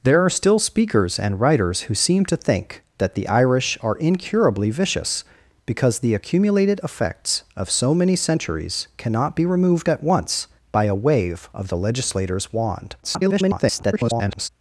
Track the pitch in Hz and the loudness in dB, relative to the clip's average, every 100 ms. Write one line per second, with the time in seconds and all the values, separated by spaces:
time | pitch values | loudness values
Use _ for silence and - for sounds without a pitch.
0 | 127 160 185 - 190 214 - - 220 107 | 6 4 4 2 2 2 2 0 2 2
1 | 87 - 101 98 127 151 90 92 - 104 | 2 -2 -2 0 2 2 2 -2 -4 -2
2 | - 185 190 165 - 95 - - _ - | 2 2 0 -2 0 -2 -2 -18 _ -4
3 | 95 101 95 113 127 127 127 - 113 104 | -2 -2 0 4 4 2 0 -4 -4 0
4 | 156 180 - 214 185 98 104 127 190 - | 0 0 -2 2 2 2 -2 0 -2 -2
5 | - - - _ _ _ - 113 131 110 | -4 -8 -10 _ _ _ -8 0 0 2
6 | 120 104 - 175 208 202 196 202 156 - | 0 -2 0 0 2 2 2 0 -6 -4
7 | 95 - - - - - 92 - 127 170 | -4 -4 -6 -6 -6 -8 -4 0 2 2
8 | 180 180 - 160 - 78 85 - - - | 2 0 0 -2 -2 -6 -6 -8 -10 -8
9 | 113 110 147 160 170 180 180 170 165 151 | -2 -2 -2 0 0 2 2 2 0 -2
10 | 151 175 82 - - _ _ 107 107 98 | 2 0 0 -8 -8 _ _ 0 0 0
11 | 127 143 87 82 - 107 98 87 101 127 | 2 2 0 -6 -12 -12 -6 -2 -2 -2
12 | - 98 95 92 - 113 113 92 101 - | -2 -4 -2 -4 -4 -4 -4 -6 -12 -14
13 | - - 190 196 190 196 - - 202 202 | -10 -2 0 2 0 2 0 0 -2 0
14 | 117 117 101 - - _ | 0 0 -2 -4 -10 _